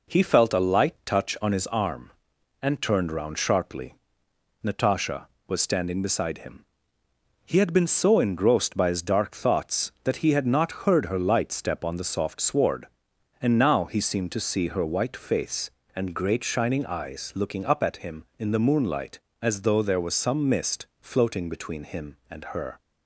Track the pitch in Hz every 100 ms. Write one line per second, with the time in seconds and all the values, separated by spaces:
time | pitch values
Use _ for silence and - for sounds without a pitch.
0 | _ 180 185 127 117 92 92 95 147 -
1 | - 98 - - 104 98 - 113 95 64
2 | 62 _ _ _ _ _ 135 143 - 98
3 | 85 78 76 78 - 98 - 67 65 _
4 | _ _ _ _ _ _ 110 - 110 92
5 | - 71 - _ - 92 - 95 87 92
6 | 95 - 85 78 - - _ _ _ _
7 | _ _ _ _ - 180 196 175 170 -
8 | 190 214 110 85 104 120 - - 90 87
9 | 87 98 104 - 127 80 - - - _
10 | - - 156 147 131 135 165 - - 170
11 | 87 92 92 110 - - - 78 85 85
12 | 90 - 78 - - 143 110 65 - _
13 | _ _ _ _ 123 117 139 123 87 107
14 | - 101 90 - - 98 85 92 80 87
15 | 127 - - 92 - - - _ _ -
16 | 95 82 95 120 - - 117 135 - 87
17 | 69 69 - 95 101 98 95 151 87 -
18 | 87 78 - _ 107 110 120 151 107 71
19 | 65 - _ _ 117 98 107 107 101 92
20 | 85 - 131 147 143 101 - - - _
21 | - 131 117 98 85 80 - 80 76 87
22 | 73 71 _ 80 - 85 67 - _ _